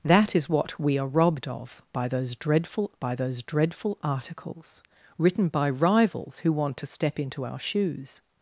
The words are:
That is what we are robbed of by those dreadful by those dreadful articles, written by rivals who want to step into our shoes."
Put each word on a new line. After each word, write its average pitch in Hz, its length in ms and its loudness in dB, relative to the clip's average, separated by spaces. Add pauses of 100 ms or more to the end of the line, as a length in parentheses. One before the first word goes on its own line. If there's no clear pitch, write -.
That 196 320 4
is 165 140 2
what 151 300 0
we 143 180 2
are 135 100 -2
robbed 156 400 2
of 123 360 -12 (100)
by 123 140 -2
those 123 280 -2
dreadful 165 540 0 (120)
by 123 140 -2
those 127 280 -4
dreadful 170 600 0
articles, - 800 -6 (340)
written 175 300 2
by 143 220 2
rivals 185 720 2
who 165 120 2
want 147 260 -2
to - 80 -10
step - 320 -2
into 135 280 -4
our 127 140 -8
shoes." 147 640 -4 (200)